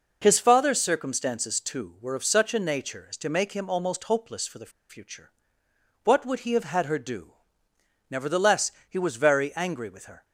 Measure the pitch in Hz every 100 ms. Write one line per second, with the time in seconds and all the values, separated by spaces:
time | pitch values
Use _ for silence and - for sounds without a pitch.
0 | _ _ 208 - - 247 285 247 - 160
1 | 139 127 131 113 113 - - 143 92 87
2 | 120 131 - 208 214 226 175 139 - 101
3 | 90 - 151 165 202 202 190 180 180 175
4 | - 226 226 104 - 110 110 _ _ -
5 | 98 - 78 _ _ _ _ _ _ _
6 | - 277 247 262 240 233 156 180 143 151
7 | 123 107 80 _ _ _ _ _ _ _
8 | _ 131 143 180 208 190 - _ _ 185
9 | 175 117 151 139 143 160 180 151 110 92
10 | - 85 _